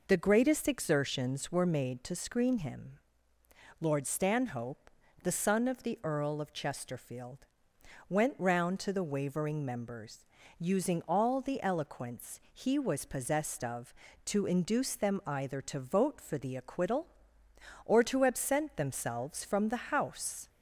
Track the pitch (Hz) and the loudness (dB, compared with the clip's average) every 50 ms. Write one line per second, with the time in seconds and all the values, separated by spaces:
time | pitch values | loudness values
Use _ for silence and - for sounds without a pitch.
0 | _ - 196 175 - 190 208 220 262 294 311 - - - - - - - 160 143 | _ 2 2 4 6 6 6 8 8 6 4 4 2 -2 -2 -2 2 2 4 4
1 | 139 - - - 127 127 135 139 - - 170 175 180 180 160 143 135 127 127 123 | 4 0 -2 -2 -2 -2 -2 -4 -6 -2 0 2 2 2 2 2 0 -2 -4 -8
2 | - - 180 - - - - 240 240 254 254 220 160 127 123 120 113 135 135 143 | -6 -8 -8 -6 -6 -4 -2 0 2 2 0 0 -2 -6 -8 -8 -14 -14 -18 -20
3 | _ _ _ _ _ _ _ _ _ _ - - - - - _ 160 160 151 147 | _ _ _ _ _ _ _ _ _ _ -20 -20 -20 -20 -10 _ 0 0 2 0
4 | 131 - - - 185 190 214 247 262 226 139 123 117 123 151 _ _ - _ _ | 0 -2 -2 0 2 2 4 2 0 0 -2 -6 -6 -6 -8 _ _ -20 _ _
5 | _ _ _ - - 180 170 - - 214 208 220 240 262 254 - - 185 - - | _ _ _ -4 -4 -2 -2 0 2 2 4 4 2 0 -2 -2 -4 -6 -4 -2
6 | - 160 151 147 147 147 151 147 151 - _ - - 143 135 - - - 127 123 | -2 -2 0 0 0 -2 -2 -4 -6 -6 _ -6 -4 -4 -4 -6 -8 -10 -10 -12
7 | - - 123 123 123 123 135 - - _ _ _ _ _ _ _ - - - - | -10 -12 -12 -12 -12 -12 -14 -18 -20 _ _ _ _ _ _ _ -20 -20 -20 -20
8 | - - 170 202 226 277 311 - 185 190 180 175 170 175 190 190 - 208 190 196 | -10 0 2 4 4 2 2 2 2 4 4 4 2 2 -2 -2 -2 -2 -2 -2
9 | 180 151 139 139 143 143 135 156 151 151 151 151 143 131 123 120 120 117 120 117 | -2 -2 -2 -2 -2 -2 -2 -2 -2 -2 -2 -2 -2 -2 -4 -6 -6 -8 -10 -12
10 | 107 110 - - _ _ _ - - - - _ 165 175 196 190 170 190 180 165 | -12 -14 -18 -20 _ _ _ -20 -20 -20 -12 _ -2 0 0 2 2 0 -2 -2
11 | - - 165 196 220 240 262 269 254 277 269 - - 190 185 165 147 _ - - | 0 0 2 2 4 2 2 0 -2 -4 -4 -2 0 0 0 0 -2 _ -8 -10
12 | 127 120 120 - - - - - _ - _ - - 254 269 294 269 214 151 135 | -8 -8 -8 -10 -12 -16 -16 -18 _ -20 _ -6 -2 0 0 2 2 0 -2 -2
13 | - - - 139 123 - 151 156 147 - - - 135 117 120 120 120 - - - | -4 -6 -6 -6 -2 0 0 0 0 -2 -6 -6 -6 -6 -6 -8 -10 -12 -18 -20
14 | - - - - _ - - 208 196 - 175 180 170 - 214 247 262 - - - | -20 -20 -20 -12 _ -2 0 0 2 2 2 2 2 2 0 0 0 -2 -2 -2
15 | 214 202 196 190 - 143 143 135 139 131 143 135 - - - 139 131 127 - 196 | 0 0 0 -2 -4 -4 -4 -4 -4 -4 -6 -8 -8 -6 -8 -8 -6 2 4 4
16 | 247 302 - - - - 160 139 - 131 127 127 - - - - 175 185 226 294 | 4 4 0 -6 -8 -6 -6 -4 -4 -6 -8 -8 -10 -8 -2 -2 0 0 0 -2
17 | 339 - _ - - _ _ - - - _ - - - - - - - 196 233 | -2 -6 _ -20 -20 _ _ -20 -20 -20 _ -20 -20 -20 -20 -16 0 6 6 6
18 | 233 - - 269 269 262 254 - - - 269 294 311 294 - - 143 135 - - | 6 6 4 4 4 4 4 2 0 2 2 2 0 -2 -4 -2 -2 -2 -2 -4
19 | - 127 117 120 123 151 - - - - 214 202 208 220 240 233 - - 302 277 | -4 -4 -2 -2 -4 -6 -8 -10 -4 0 2 2 2 2 0 -2 -2 0 0 0
20 | 180 - - - - - - - - _ _ _ | 0 0 -4 -8 -8 -8 -8 -10 -14 _ _ _